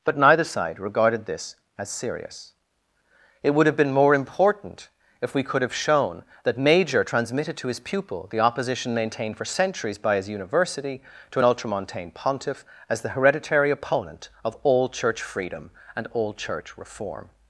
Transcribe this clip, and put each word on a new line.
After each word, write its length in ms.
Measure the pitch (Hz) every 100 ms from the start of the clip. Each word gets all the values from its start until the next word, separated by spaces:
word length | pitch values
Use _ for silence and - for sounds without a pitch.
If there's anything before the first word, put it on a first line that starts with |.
But 140 | - 139
neither 260 | 139 160
side 360 | 156 - 82 82
regarded 460 | 98 110 113 113
this 300 | 101 82 - - _ -
as 120 | 101
serious. 640 | - 120 80 - - - _ _ _ _ _ _ _ _ _
It 80 | 139
would 160 | 147 156
have 100 | 143
been 160 | 143
more 220 | 135 143
important 720 | 143 131 - 196 202 90 87 - _ _ _
if 140 | 127
we 80 | 139
could 180 | 131 135
have 120 | 127
shown 500 | - - 151 110 87 - -
that 120 | - 120
Major 460 | 139 170 165 127
transmitted 540 | 98 117 117 127 156 147
to 100 | 127
his 140 | 120
pupil 480 | - 196 190 92 85
the 80 | 110
opposition 560 | 113 143 123 127 127
maintained 420 | 117 110 - 110 104
for 80 |
centuries 540 | 110 - 190 185 113 101
by 160 | 110
his 140 | 101 98
university 720 | 104 95 156 180 - 135 131 - - -
to 100 | 135
an 60 |
ultramontane 680 | 123 120 117 101 95 104 85
Pontiff 540 | - 135 135 - 135 - - -
as 100 | 113
the 100 | 113
hereditary 600 | 131 135 151 - 151 143
opponent 580 | 139 - 143 87 78 - _
of 140 | 113 -
all 280 | 147 127 127
Church 320 | - 120 110
freedom 480 | - 107 90 80 73 - - -
and 100 | 110
all 220 | 120 107
Church 420 | 98 - 82 - -
reform. 540 | - - 101 73 - _